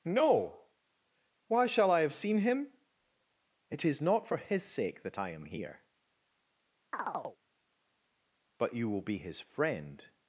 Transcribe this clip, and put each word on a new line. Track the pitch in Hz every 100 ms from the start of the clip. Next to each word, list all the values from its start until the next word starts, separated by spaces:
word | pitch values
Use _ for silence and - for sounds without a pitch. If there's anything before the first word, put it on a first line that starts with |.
"No; | 165 214 311 135 87 - _ _ _ _ _ _ _ _ _
why | 226 247
shall | 240 196
I | 170
have | 151
seen | - 208 214
him? | 214 262 285 _ _ _ _ _ _ _ _ _ _
It | 143
is | 165 139
not | 156 214 -
for | -
his | - 196
sake | - - 95 -
that | 98 -
I | 95
am | 80 80
here." | 92 92 - _ _ _ _ _ _ _ _ _ _ _ - 208 - 120 - _ _ _ _ _ _ _ _ _ _ _ _
"But | 117
you | 117 113
will | 101
be | 95 98
his | 85 80
friend?" | - - 156 101 73 69 - _